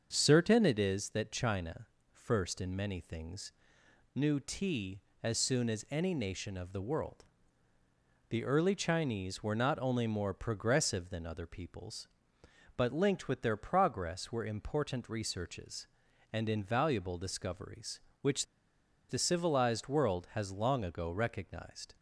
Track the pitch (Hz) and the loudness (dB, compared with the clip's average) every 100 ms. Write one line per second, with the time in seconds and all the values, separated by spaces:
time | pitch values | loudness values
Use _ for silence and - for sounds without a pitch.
0 | _ - - 156 175 233 190 107 98 98 | _ 2 8 8 8 6 6 6 2 2
1 | - 107 87 - 120 98 85 82 - _ | -2 -4 -2 0 0 0 -4 -8 -14 _
2 | _ - - 113 85 - 92 92 101 90 | _ -20 0 0 0 -4 -4 -2 -2 -4
3 | - 82 80 92 - _ _ _ _ _ | -8 -10 -10 -12 -14 _ _ _ _ _
4 | _ 127 147 143 - - 196 139 95 98 | _ 0 2 0 -4 -4 -2 -2 -4 -8
5 | _ _ 113 117 - 127 117 107 - 143 | _ _ -2 0 0 2 0 -2 -4 -2
6 | 185 165 98 90 - 95 90 98 101 151 | 0 0 -2 -4 -6 -8 -6 -6 -2 -2
7 | 92 - - _ _ _ _ _ _ _ | -4 -10 -20 _ _ _ _ _ _ _
8 | _ _ _ 113 120 143 180 202 - 165 | _ _ _ -2 2 4 4 0 0 2
9 | 139 104 92 95 107 107 127 156 131 123 | 2 0 -2 -4 -2 2 2 2 0 2
10 | 113 107 101 92 - 104 110 143 - 98 | 2 2 0 -2 -4 0 4 4 4 -2
11 | 87 87 82 82 85 - 87 - 98 - | -4 -8 -6 -8 -10 -10 -12 -10 -12 -12
12 | - _ _ _ - - - - 123 143 | -14 _ _ _ -20 -20 -12 -2 0 4
13 | 202 190 - 131 123 107 - 180 185 113 | 2 2 -2 -2 0 -2 2 4 4 2
14 | 85 90 - 117 107 107 - 151 143 127 | -6 -6 -6 -6 -4 -6 -4 -2 -2 -6
15 | 113 113 107 - 85 - 82 - - _ | -6 -6 -4 -6 -8 -10 -12 -14 -14 _
16 | _ _ _ 110 110 107 95 117 160 113 | _ _ _ -2 0 0 0 2 2 0
17 | 92 87 92 - 95 87 95 98 - - | -2 -6 -6 -6 -6 -6 -10 -12 -12 -12
18 | - _ 139 143 - _ _ _ _ _ | -16 _ -2 0 -6 _ _ _ _ _
19 | _ 123 - 175 170 139 123 113 - 147 | _ -2 2 2 2 4 4 0 0 2
20 | 123 90 - 113 98 98 117 139 90 82 | 4 2 -2 -4 -4 0 2 2 0 -2
21 | 85 90 117 - 87 85 - - - - | -4 0 -2 -4 -10 -12 -12 -14 -16 -16